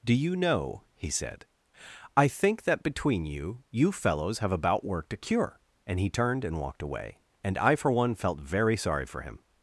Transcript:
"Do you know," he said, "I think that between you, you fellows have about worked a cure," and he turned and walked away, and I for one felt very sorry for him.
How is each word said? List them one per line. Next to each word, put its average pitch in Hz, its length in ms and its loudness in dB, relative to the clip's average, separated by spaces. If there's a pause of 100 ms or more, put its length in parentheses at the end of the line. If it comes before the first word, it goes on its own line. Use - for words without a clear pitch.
"Do 117 100 4
you 156 220 2
know," 135 480 0 (120)
he - 140 -6
said, - 360 -6 (720)
"I 143 100 6
think 202 360 2
that - 200 2
between 127 420 0
you, 76 440 -8
you 139 220 2
fellows 87 480 0
have 101 120 0
about 92 320 2
worked 90 300 -6
a 104 40 -8
cure," - 420 -2 (260)
and 90 140 -2
he 98 100 2
turned 120 340 0
and 82 160 -2
walked 71 220 -6
away, 57 380 -8 (240)
and 95 140 0
I 135 180 4
for 147 160 0
one 120 240 2
felt 85 240 -2
very 101 380 2
sorry 73 280 -2
for 69 160 -10
him. 62 180 -12 (240)